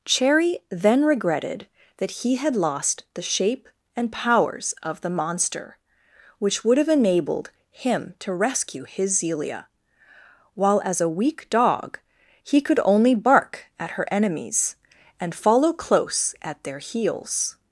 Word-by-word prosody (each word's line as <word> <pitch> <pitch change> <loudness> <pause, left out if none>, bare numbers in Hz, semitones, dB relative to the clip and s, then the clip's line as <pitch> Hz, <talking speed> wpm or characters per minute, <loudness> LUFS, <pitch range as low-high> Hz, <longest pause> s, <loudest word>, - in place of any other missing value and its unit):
Cherry 310 +7 +3
then 210 +8 +3
regretted 305 - -1 0.3
that - - -4
he 250 +1 -1
had 285 +1 -1
lost 155 -8 0
the 175 - -9
shape 215 +7 -1 0.3
and 240 -2 -3
powers 235 0 +1
of 160 0 -7
the 180 - -5
monster, 170 +1 -3 0.6
which 200 0 -1
would 240 +3 +5
have 300 +1 +2
enabled 195 - +1 0.2
him 220 -9 -4
to 190 - -6
rescue 210 - -2
his 195 +5 0
Zelia; 165 -4 -4 0.9
while 200 +1 +3
as 180 -2 -1
a 170 -1 +1
weak 225 - -3
dog, 240 +2 +1 0.4
he 290 0 +3
could 315 - +2
only 220 +6 +6
bark 250 +4 +3
at - - -7
her - - -4
enemies 200 -5 0 0.4
and 175 -2 -6
follow 255 +10 +4
close - - +1
at 150 -2 -10
their 140 0 -8
heels. 220 - -3
210 Hz, 140 wpm, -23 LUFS, 180-255 Hz, 0.9 s, only